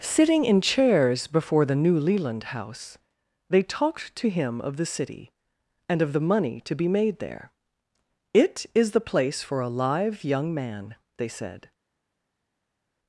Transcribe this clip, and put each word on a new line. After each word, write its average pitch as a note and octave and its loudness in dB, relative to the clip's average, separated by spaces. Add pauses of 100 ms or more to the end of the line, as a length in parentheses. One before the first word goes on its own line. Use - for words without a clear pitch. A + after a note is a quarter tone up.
Sitting D#4 4
in G3 4
chairs D3+ 2
before D#3 2
the C3+ 0
New E3 4
Leland C#3+ -2
House A2 -12 (540)
they F#3 6
talked - -4
to A3+ -2
him B2+ -2
of C#3 -6
the E3 -2
city - -8 (580)
and E3+ 0
of D3+ 2
the D3 0
money D#3+ 0
to - -8
be D#3+ -2
made G3+ 0
there. B1 -12 (840)
"It D4+ 4
is A3 2
the A3 0
place C#3 -2
for C3+ -2
a B2 -2
live C#3+ -2
young D3 -2
man," A2 -8 (220)
they A#2+ -2
said. G2+ -12 (1400)